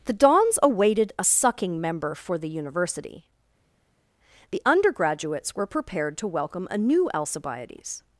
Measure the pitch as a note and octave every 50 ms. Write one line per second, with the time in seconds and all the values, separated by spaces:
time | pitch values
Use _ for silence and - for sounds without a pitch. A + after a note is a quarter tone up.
0 | _ - A3+ G3+ C4+ C4+ D4+ F#4+ A4+ A#4 A4 - - C#4+ A#3+ F#3 G3+ G#3+ A3 G#3+
1 | A3 G3+ - - F#3 - - - - B3 A#3 - G#3 F#3 E3+ D#3+ E3+ E3 E3+ D#3+
2 | D3+ D3 D#3 - - - F3+ D#3+ D#3+ D#3 D#3 D#3+ D3 C#3 C#3 F3 F3 E3+ - D3+
3 | - - - E3+ _ _ _ _ _ _ _ _ _ _ _ _ _ _ _ _
4 | _ _ _ _ _ _ _ - _ _ - - _ B3 D#4 F#4 G4+ G4+ C4 -
5 | F3 D#3 D#3 D3+ - D3+ D3+ C#3+ - - - - G3+ - - G#3 - - F#3 F3
6 | D3+ D3+ D3+ - A3+ G3+ E3 D3+ D3 D#3 - F3+ F#3 - - G#3 G#3+ A#3+ D4+ F4+
7 | F4+ - - D#3 D3+ - - D#3 - C#3+ A#2+ A#2+ B2 - - - _ - - -
8 | _ _ _